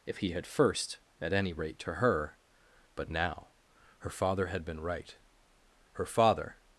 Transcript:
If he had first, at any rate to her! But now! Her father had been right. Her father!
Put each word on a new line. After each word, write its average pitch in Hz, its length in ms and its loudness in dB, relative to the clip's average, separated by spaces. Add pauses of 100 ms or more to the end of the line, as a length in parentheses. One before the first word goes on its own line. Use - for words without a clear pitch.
If - 120 -6
he 95 140 0
had 85 160 -6
first, - 520 0 (200)
at 85 140 -2
any 98 200 0
rate 78 260 -6
to 82 160 -4
her! 90 440 0 (560)
But 71 140 -6
now! 80 400 -2 (500)
Her 95 100 -8
father 95 380 0
had 87 180 -4
been 80 160 -8
right. 85 340 -6 (800)
Her 95 120 -2
father! - 540 4 (180)